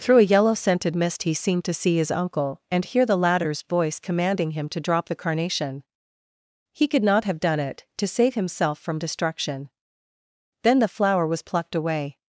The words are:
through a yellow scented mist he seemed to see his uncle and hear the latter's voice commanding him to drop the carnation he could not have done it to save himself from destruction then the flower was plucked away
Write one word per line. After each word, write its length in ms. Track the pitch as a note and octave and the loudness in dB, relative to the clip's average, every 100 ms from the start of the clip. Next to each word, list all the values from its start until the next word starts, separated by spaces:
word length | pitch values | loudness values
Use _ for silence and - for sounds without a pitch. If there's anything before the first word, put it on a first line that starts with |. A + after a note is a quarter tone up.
through 160 | - B3 | 6 6
a 60 | |
yellow 320 | G3 G3 A3 | 6 6 4
scented 400 | A3 - F3+ F3 | 2 0 0 0
mist 280 | E3+ F3 - | 0 -2 -2
he 120 | E3+ | -4
seemed 280 | D#3 - F3+ | -2 0 -2
to 100 | F3 | -2
see 220 | E3 F3+ E3 | -2 0 2
his 120 | D#3+ | 0
uncle 500 | E3+ F3+ - C#3 C3+ _ | -2 -2 -2 -4 -6 _
and 120 | F3+ | -4
hear 220 | F3 B3 | 0 0
the 100 | A#3+ | 2
latter's 460 | F#3 F3 F3+ D#3+ D3+ | 2 2 2 0 -4
voice 380 | - F3 D#3+ - | -2 0 0 -4
commanding 520 | - F3 F3+ G3 D#3 | -4 -2 0 0 -2
him 160 | D#3 D3 | -4 -6
to 100 | E3 | -6
drop 300 | D3 E3+ - | -2 -2 -2
the 100 | E3 | -6
carnation 680 | F3 D#3+ E3+ - C#3+ C3+ _ _ _ _ _ _ _ _ _ | -4 -2 -4 -4 -6 -8 _ _ _ _ _ _ _ _ _
he 140 | - D4 | -2 0
could 160 | C#4 | 2
not 220 | G#3 G3+ | 4 2
have 160 | G#3 D#3+ | 0 -2
done 180 | E3+ D3+ | 0 0
it 260 | C#3 - _ - | -4 -8 _ -6
to 100 | G3+ | -4
save 280 | - B3 | 0 0
himself 440 | A#3+ F#3 - D#3+ D3+ | 0 -6 -2 -2 -2
from 200 | - D#3 | -6 -6
destruction 720 | D#3+ - E3 - - C3+ C#3 _ _ _ _ _ _ _ _ _ | -6 -4 -4 -4 -8 -6 -10 _ _ _ _ _ _ _ _ _
then 160 | A3+ C4 | 2 4
the 80 | A3+ | 2
flower 400 | - G3 F#3+ D#3+ | 0 2 2 0
was 160 | E3 | -2
plucked 320 | - F3 - | -2 -4 -2
away 460 | E3 D#3+ D#3 C#3 - _ | -4 -2 -4 -6 -12 _